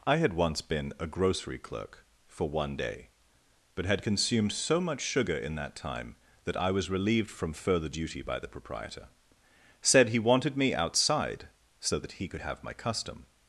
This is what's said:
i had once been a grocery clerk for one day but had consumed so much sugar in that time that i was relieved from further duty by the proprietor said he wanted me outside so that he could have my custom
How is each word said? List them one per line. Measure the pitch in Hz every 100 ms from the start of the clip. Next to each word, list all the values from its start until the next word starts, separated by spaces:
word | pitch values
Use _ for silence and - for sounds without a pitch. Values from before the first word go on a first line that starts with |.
i | - 156
had | 156
once | 85 85 78
been | - 76 71 -
a |
grocery | 80 82 92 92 - 64
clerk | - 57 50 - _ _
for | _ - 82
one | 78 73
day | 69 62 50 - _ _ _ _ _ _
but | -
had | 90 98
consumed | - 98 - 117 104
so | - - 160
much | 180 135
sugar | - 143 95 76
in | 67
that | 78 69
time | - 73 60 60 - _ _
that | - -
i | 92
was | 98 87
relieved | 95 101 113 104
from | - 85
further | 76 - 90 78
duty | 80 80 67
by | 65 64
the | -
proprietor | - - 65 - - - _ _ _ _ _ - _
said | - 135 113
he | 117
wanted | 110 127 147 135
me | 135
outside | 85 82 - - 151 62 - - _ _ _
so | - 78
that | -
he | - 92
could | 78
have | 78 67
my | 57
custom | - 113 110 - - - _